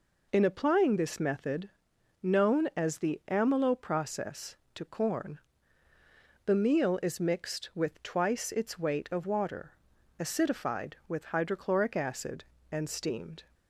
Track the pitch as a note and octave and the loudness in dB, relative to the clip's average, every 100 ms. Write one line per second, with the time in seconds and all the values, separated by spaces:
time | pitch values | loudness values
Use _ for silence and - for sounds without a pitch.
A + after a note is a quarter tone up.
0 | _ _ _ G3+ G3 F#3 C#4+ F4+ E4+ G3+ | _ _ _ 4 4 4 4 6 6 4
1 | D#3+ - D3+ C#3+ C#3+ D3 G3 _ _ _ | 0 0 0 0 -2 -4 -6 _ _ _
2 | _ _ F#3 G3 G3+ C#4+ D#4+ - D#3+ D#3 | _ _ 2 4 6 4 2 0 -2 0
3 | D#3+ - - F#3+ A#3 C4+ C4 B3+ - D#3+ | -2 -2 -2 2 4 4 2 0 0 -2
4 | D3+ - - - - - _ - D#3+ - | -2 -6 -8 -8 -16 -18 _ -14 -12 -2
5 | A3 D3+ - D3 _ _ _ _ _ _ | -2 -2 -6 -14 _ _ _ _ _ _
6 | _ _ _ _ - G3+ G#3+ D#4+ A3 F#3 | _ _ _ _ 0 2 4 4 2 0
7 | F3+ - E3+ E3+ - - - E3+ D#3 - | -2 -2 -2 -2 -4 -10 -10 -2 -2 -2
8 | - F3+ F#3 A#3+ - - A3 - D#3+ D3 | -4 0 0 0 -2 -4 -4 -4 -2 -2
9 | - F3+ F3+ G#3 F#3+ F3 - _ _ _ | -2 -6 -2 -2 -2 -6 -14 _ _ _
10 | _ - E3+ - D#4 - C3 A2+ C3 - | _ -8 -6 0 0 0 -4 -4 -6 -14
11 | _ D#3+ - E3 E3 F#3+ - F#3 A3 F#3 | _ -8 -2 -2 0 -4 0 0 2 -2
12 | C3+ - C#3+ B2+ - _ _ D#3 D#3 - | -4 -6 -10 -12 -16 _ _ -6 -4 -4
13 | D#3+ A2+ - D#3+ - _ | -4 -6 -8 -16 -20 _